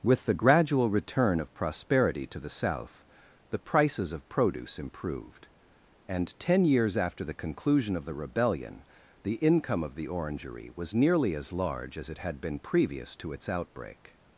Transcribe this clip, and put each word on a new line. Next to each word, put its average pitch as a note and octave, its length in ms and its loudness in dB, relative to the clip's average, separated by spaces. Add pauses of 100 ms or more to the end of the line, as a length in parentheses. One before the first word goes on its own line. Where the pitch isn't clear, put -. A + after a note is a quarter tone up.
With B2 220 4
the A2+ 80 4
gradual C3 580 4
return G2+ 520 2
of D2 120 -8
prosperity D#2+ 720 0
to - 120 -10
the C#2+ 100 -8
South - 540 -4 (460)
the G#2+ 100 -4
prices C#3+ 540 0
of D2+ 160 -10
produce C2+ 500 -2
improved, C2+ 720 -8 (580)
and F2+ 320 -4
ten F#3 240 4
years A#2 340 4
after F2+ 280 -2
the D2+ 80 -6
conclusion G#2 640 0
of D2+ 80 -6
the D#2 100 -6
rebellion D2 680 -2 (380)
the G#2 120 0
income D#3 480 2
of C#2 120 -8
the D#2 120 -6
Orangery C#2+ 680 -6
was F2 220 -8
nearly C3+ 400 4
as D2 160 -8
large D2 460 -4
as D2+ 120 -10
it D#2 100 -10
had D#2+ 200 -6
been D2 220 -4
previous C#2+ 560 -2
to D#2 160 -8
its - 160 -8
outbreak. D2 680 -8 (220)